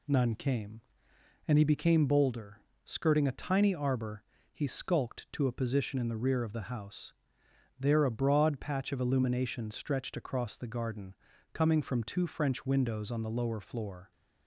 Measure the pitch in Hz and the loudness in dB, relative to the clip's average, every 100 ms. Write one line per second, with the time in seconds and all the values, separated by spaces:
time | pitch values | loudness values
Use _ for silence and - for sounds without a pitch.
0 | - 135 120 110 139 123 104 110 _ _ | 2 2 2 0 -2 -2 -4 -12 _ _
1 | _ _ _ _ - 151 147 147 170 165 | _ _ _ _ 2 4 4 2 4 4
2 | 139 143 135 117 104 107 _ _ - - | 4 4 2 0 -10 -18 _ _ -12 0
3 | 165 151 143 - - 190 202 165 143 127 | 2 4 2 -2 0 4 4 2 0 0
4 | 110 107 _ _ _ _ 139 - - 170 | -4 -8 _ _ _ _ -4 -4 0 0
5 | 123 - - - 135 - 127 139 127 131 | 0 -8 -14 -2 -2 0 0 0 0 -2
6 | 117 110 127 131 113 113 98 120 101 - | -2 0 0 0 -2 -6 -6 -8 -10 -14
7 | - _ _ _ _ _ _ _ 135 156 | -18 _ _ _ _ _ _ _ 2 4
8 | 139 113 135 147 156 143 - 139 - 127 | 2 2 2 4 4 0 -4 -4 -4 -2
9 | 123 131 127 123 127 - 110 - - 135 | 2 4 2 2 -2 -4 -6 -8 -4 -4
10 | - 117 - 131 120 - 117 117 117 107 | -2 -10 -4 -4 -4 -6 -6 -4 -4 -4
11 | 95 - _ _ _ - 160 156 - 123 | -10 -14 _ _ _ 0 2 2 2 -2
12 | 113 - 175 - 143 127 131 135 120 110 | -2 -2 -4 0 -2 -2 0 0 0 -2
13 | 104 117 110 117 120 110 - 120 107 90 | -4 -4 -4 -2 -2 -4 -6 -6 -6 -10
14 | 92 _ _ _ | -16 _ _ _